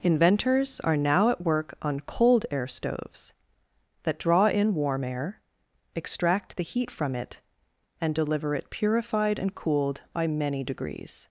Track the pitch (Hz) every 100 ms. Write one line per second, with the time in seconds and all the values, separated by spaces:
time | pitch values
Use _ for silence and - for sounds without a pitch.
0 | 180 156 170 208 254 262 269 - 165 151
1 | 147 151 220 - 170 156 156 - 151 143
2 | - - 233 247 - 139 127 - - -
3 | - - - _ _ _ _ _ _ _
4 | - 156 165 170 208 202 214 170 143 135
5 | 127 127 156 - _ _ _ _ _ -
6 | - - 170 196 - - - 240 254 -
7 | 143 127 - - _ _ _ _ _ _
8 | 160 156 151 151 151 147 - - 208 226
9 | 220 214 214 208 196 - 160 147 139 143
10 | _ 170 165 151 147 139 135 127 - -
11 | - - -